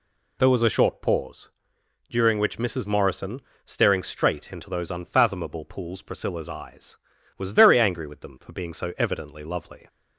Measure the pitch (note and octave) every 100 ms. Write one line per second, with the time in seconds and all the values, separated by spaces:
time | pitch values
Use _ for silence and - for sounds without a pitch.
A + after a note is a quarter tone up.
0 | _ _ _ _ C3 B2 A2+ - G#2+ -
1 | - F#2 C2 - - _ _ _ _ _
2 | _ A#2+ A2+ G#2+ G#2 - A#2 C3 G2+ G#2
3 | G2 - F#2+ D2+ _ _ - - G#2+ F#2+
4 | - - C#3+ D2+ - F2 F2 F2+ E2+ F2
5 | F2 C3 A#2 F#2 D#2+ D#2+ D2+ - E2+ F#2
6 | - F#2+ G#2 E2+ D#2+ D2+ C2+ C2 - -
7 | _ _ _ _ F#2+ A2+ G#3+ B2+ G#2+ E2+
8 | D2+ D2 C#2 C2+ - E2+ E2+ E2 F2 -
9 | A2+ E2+ D2+ D2+ D2+ F2 - C#2+ - _
10 | _